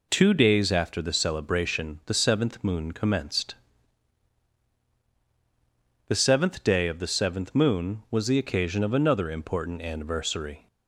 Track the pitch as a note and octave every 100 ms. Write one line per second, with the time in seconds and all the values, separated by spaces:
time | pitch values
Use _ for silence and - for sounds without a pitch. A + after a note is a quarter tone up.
0 | _ - G3 F3+ A2+ G#2 G2 F2+ E2 -
1 | E2 - E2+ D#2 D2+ F2 E2+ - D#2 D#2
2 | - G#2+ - G#2+ A#2 - G2+ E2+ D#2+ -
3 | G#2+ G2 D2 - - - _ _ _ _
4 | _ _ _ _ _ _ _ _ _ _
5 | _ _ _ _ _ _ _ _ _ _
6 | _ G#2+ - C3+ F3+ - - F#2 F2 E2
7 | F2 - F#2+ F2+ F#2 C3 D#3 F#2 F2 G#2+
8 | - A2+ G#2+ C3+ - G2 F2 G2+ G#2 B2+
9 | D3+ A2 E2 D#2+ - F2+ E2 E2+ E2 D#2+
10 | D2+ E2 - E2+ D2+ D2 _ _